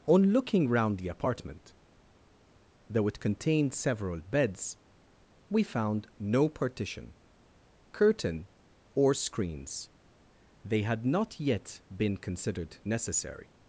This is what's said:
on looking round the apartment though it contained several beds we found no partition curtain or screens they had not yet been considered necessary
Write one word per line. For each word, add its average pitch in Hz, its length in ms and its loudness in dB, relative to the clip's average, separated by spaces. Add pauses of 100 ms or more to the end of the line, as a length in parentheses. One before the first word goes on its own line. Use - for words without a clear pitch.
on 196 260 6
looking 214 340 2
round 113 300 2
the 92 100 -6
apartment 87 640 -6 (1160)
though 104 180 0
it 104 120 -4
contained 143 540 0
several 101 480 -4
beds 101 560 -2 (720)
we 214 140 2
found 107 440 0 (120)
no 120 300 2
partition 123 680 -6 (760)
curtain 208 560 2 (460)
or 139 180 6
screens 80 760 -4 (760)
they 107 200 0
had 113 220 -2
not 180 340 0
yet 135 420 -4 (140)
been 101 220 0
considered 90 680 -6
necessary 98 720 -6 (140)